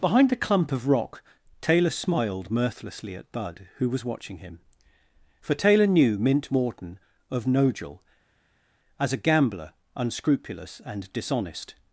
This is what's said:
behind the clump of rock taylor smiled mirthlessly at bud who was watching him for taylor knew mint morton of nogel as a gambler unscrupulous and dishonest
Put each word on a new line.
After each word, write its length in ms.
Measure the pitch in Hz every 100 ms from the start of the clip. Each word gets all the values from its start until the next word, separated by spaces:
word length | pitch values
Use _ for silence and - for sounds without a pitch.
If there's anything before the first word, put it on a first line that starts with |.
behind 300 | - 240 269
the 100 | 247
clump 300 | - 196 143
of 160 | 131 127
rock 340 | 131 - - _ _ _ -
taylor 300 | - 170 175
smiled 600 | - - 170 110 95 87
mirthlessly 680 | 117 120 - 95 - 101 92
at 120 | -
bud 340 | 120 95 85 90 -
who 100 | 123
was 160 | 123
watching 320 | 120 113 - 90
him 240 | 90 85 _ _ _ _ _ _ _ _
for 120 | -
taylor 340 | 147 202 208 208
knew 300 | 180 127 101
mint 320 | 123 143 -
morton 500 | 135 123 - 87 95 _ _ _
of 160 | 127
nogel 560 | 117 131 135 - 73 73 _ _ _ _ _ _ _ _ _ _
as 140 | 143
a 80 | 123
gambler 500 | 160 156 131 92 78 _ _ -
unscrupulous 840 | 120 - - 139 - 87 82 -
and 280 | 135 104 95
dishonest 640 | 113 - 131 90 - - - _